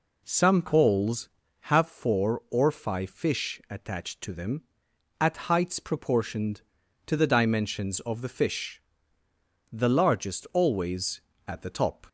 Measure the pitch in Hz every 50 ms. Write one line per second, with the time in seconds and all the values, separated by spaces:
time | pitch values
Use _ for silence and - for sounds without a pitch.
0 | _ _ _ _ _ - - - 180 185 196 180 175 - - 160 147 113 101 98
1 | 101 110 120 120 - _ _ _ _ _ _ _ - - 147 160 165 - - -
2 | - 127 107 95 98 107 117 120 _ _ - 120 135 151 147 - - - 95 92
3 | 95 92 _ - - 160 135 - - - - - _ _ 104 98 _ - 98 87
4 | - - - _ - - 90 80 90 104 131 160 _ _ _ _ _ _ _ _
5 | _ _ _ _ 156 160 - - - - 170 175 180 180 - - _ - 160 143
6 | - - 127 117 110 - - 107 107 107 104 - _ _ _ _ _ _ _ _
7 | _ - 165 147 156 139 135 120 117 113 113 110 107 - - - 101 98 95 -
8 | - 120 113 117 123 123 - - 143 - - - - - - _ _ _ _ _
9 | _ _ _ _ _ _ _ _ _ _ _ _ _ _ - 110 123 120 123 151
10 | 185 175 120 92 - 101 90 - - - - 180 180 156 110 95 87 90 90 92
11 | - - - - _ _ _ _ _ - 85 - - 95 - - 131 87 - _
12 | - -